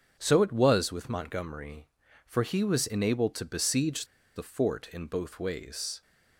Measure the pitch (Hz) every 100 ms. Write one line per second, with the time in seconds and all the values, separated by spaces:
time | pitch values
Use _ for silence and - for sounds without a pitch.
0 | _ _ - 151 202 113 131 104 - 87
1 | - 90 - 92 82 76 73 76 - _
2 | _ - _ - 113 185 214 147 - 104
3 | 101 120 113 - 85 85 - 131 156 147
4 | - _ _ - - - 123 - - 87
5 | 80 90 85 - 92 80 - - - -
6 | _ _ _